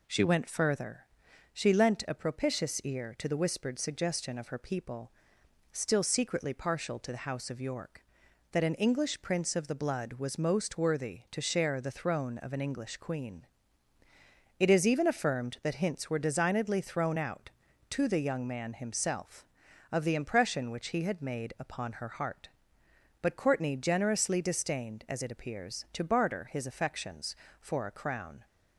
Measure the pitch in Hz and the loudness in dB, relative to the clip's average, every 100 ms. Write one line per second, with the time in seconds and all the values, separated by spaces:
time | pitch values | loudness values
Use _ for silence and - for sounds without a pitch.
0 | _ - 104 170 - - 160 139 120 - | _ 2 4 4 2 0 2 2 -6 -12
1 | _ _ _ - _ - 208 190 226 202 | _ _ _ -20 _ 2 4 6 6 4
2 | - 151 160 - 294 - 160 - 139 131 | -4 -2 -4 0 0 0 -2 -4 -4 -6
3 | 117 117 147 147 175 - 135 127 - 143 | -6 -6 -2 0 0 0 -6 -4 -6 -2
4 | 170 160 - 120 117 123 - 185 - 117 | -2 -2 -6 -8 -6 -10 -4 -4 -4 -10
5 | 117 _ _ _ _ _ _ - - 214 | -10 _ _ _ _ _ _ -8 2 2
6 | 180 - 240 - 147 131 175 165 - 117 | 4 0 0 -2 -4 -4 -2 -2 -4 -8
7 | - 117 143 127 - 123 131 127 - - | -8 -8 -6 -6 -6 -6 -6 -6 -10 -18
8 | _ _ _ _ _ 170 160 160 220 247 | _ _ _ _ _ 2 2 4 4 4
9 | 302 - - 175 170 170 147 143 147 131 | 0 -4 -2 0 0 -2 -2 -2 0 0
10 | 117 123 135 - 165 208 - - 165 156 | -4 -4 -4 0 2 2 0 0 2 2
11 | 123 90 - - - 175 160 135 127 - | -2 -8 -10 -6 0 2 2 0 -4 -2
12 | 175 160 127 120 131 139 139 123 110 - | 0 0 -2 -6 -6 -4 -2 -4 -8 -10
13 | - 160 123 87 - _ _ _ _ _ | -6 -6 -6 -10 -16 _ _ _ _ _
14 | _ - - _ _ _ 185 190 196 247 | _ -20 -20 _ _ _ 8 8 8 6
15 | 339 - 156 131 123 - 151 135 175 - | 4 4 2 2 -2 -4 -4 0 0 0
16 | - 156 156 147 175 208 202 196 - 175 | -2 0 2 2 4 2 2 -2 0 0
17 | 165 160 139 92 - _ _ _ _ - | 0 0 -4 -8 -14 _ _ _ _ 0
18 | 277 180 139 131 123 123 113 117 120 107 | 2 2 2 -2 -2 -4 -6 -6 -6 -2
19 | 170 120 - - - _ - - - 165 | -2 -2 -6 -20 -20 _ -20 -20 -2 0
20 | 156 156 143 233 240 151 120 117 - 170 | 2 0 4 4 4 0 -4 -6 -4 -2
21 | 175 180 139 120 113 - 123 - 120 110 | -2 -2 -4 -4 -6 -10 -12 -6 -6 -6
22 | 117 - 139 - - _ _ _ _ _ | -10 -6 -6 -6 -18 _ _ _ _ _
23 | _ _ 175 - 269 277 156 131 165 180 | _ _ -2 2 4 4 2 0 2 4
24 | 208 214 - 180 180 165 - 139 117 107 | 4 2 2 2 0 -2 -2 -2 -4 -10
25 | - 127 127 117 127 107 90 - - - | -6 -4 -4 -6 -8 -8 -8 -10 -10 -6
26 | 165 240 208 92 - 147 127 - 160 - | 2 4 4 -2 -6 -6 -6 -4 -4 -2
27 | - 80 - - - - - 147 101 - | -10 -8 -10 -10 -20 -20 -4 -4 -4 -6
28 | 151 123 85 120 - _ _ | -6 -6 -8 -14 -20 _ _